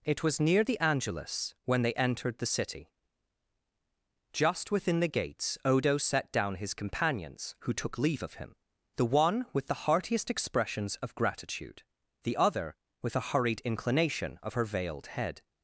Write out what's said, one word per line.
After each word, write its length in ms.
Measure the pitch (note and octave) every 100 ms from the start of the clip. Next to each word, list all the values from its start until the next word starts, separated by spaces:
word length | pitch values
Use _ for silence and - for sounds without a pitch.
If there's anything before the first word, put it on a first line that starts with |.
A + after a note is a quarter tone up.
It 200 | - D3
was 160 | D#3+ C#3+
near 240 | D#3 F#3+
the 160 | A3 A#3
angelus 720 | D#3+ C#3+ A2+ E2 D2 - - _
when 180 | - B2+
they 100 | A#2+
entered 460 | A#2 B2+ A#2+ B2 A2+
the 120 | A#2+
city. 380 | - G#2 - - _ _ _ _ _ _ _ _ _ _ _ _ _ _
Just 380 | - D3+ F3+ -
within 280 | G3+ - E3+
the 80 | E3+
gates 520 | A#2+ D#2+ - - - C3
Odo 320 | C3+ C#3+ C#3+
set 340 | - C3+ -
down 240 | A#2 G2+ F#2
his 160 | G2+
companions, 800 | - G2+ - E3 A#2+ E2 - - -
who 140 | -
took 240 | - - -
leave 240 | D3 D3
of 140 | E2+ -
him, 200 | - - _ _ _ -
the 80 |
one 400 | A#2+ C#3 D#3+ A3 B3
with 160 | C#3 -
the 220 | D#3+ -
heartiest 400 | E3+ - A3+ -
expressions 680 | - - B2+ A2 - G2+ -
of 140 | A2+ -
gratitude, 680 | A2 - E2 - B1 - _ _ _ _
the 140 | - A#2+
other 380 | F#3+ A2 D#2+ - _ _
with 120 | A#2+
a 180 | B2+ -
hurried 280 | C#3 A#2+ A2
inclination 800 | A#2+ A2 - C3+ E3 - D2+ -
of 120 | -
her 100 | B2
veiled 440 | A2+ G2+ F2+ D2 - -
head. 240 | G2+ D2 _ _